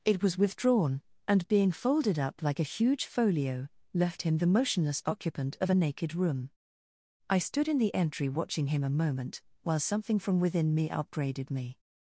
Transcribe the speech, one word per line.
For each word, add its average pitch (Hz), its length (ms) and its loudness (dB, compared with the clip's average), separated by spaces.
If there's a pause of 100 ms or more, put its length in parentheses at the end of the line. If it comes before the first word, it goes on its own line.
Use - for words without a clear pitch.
It 196 200 2
was 185 120 2
withdrawn; 190 680 2 (240)
and 202 200 4
being 202 240 4
folded 247 460 0
up 135 240 -2
like 147 180 0
a 160 120 -2
huge 254 340 0
folio, 143 640 0 (260)
left 175 300 -2
him 160 160 2
the 170 80 2
motionless 180 580 0
occupant 139 560 -6
of 180 100 0
a 185 60 4
naked 165 400 0
room. 151 380 -2 (800)
I 190 80 4
stood 294 280 -2
in 302 120 0
the 220 160 0
entry 156 340 -2
watching 143 380 -2
him 143 160 0
a 135 80 -2
moment, 139 500 -2 (220)
while 160 160 -2
something 214 400 -2
from 185 200 0
within 165 360 2
me 156 160 0
upbraided 139 580 -4
me. 127 300 -6 (220)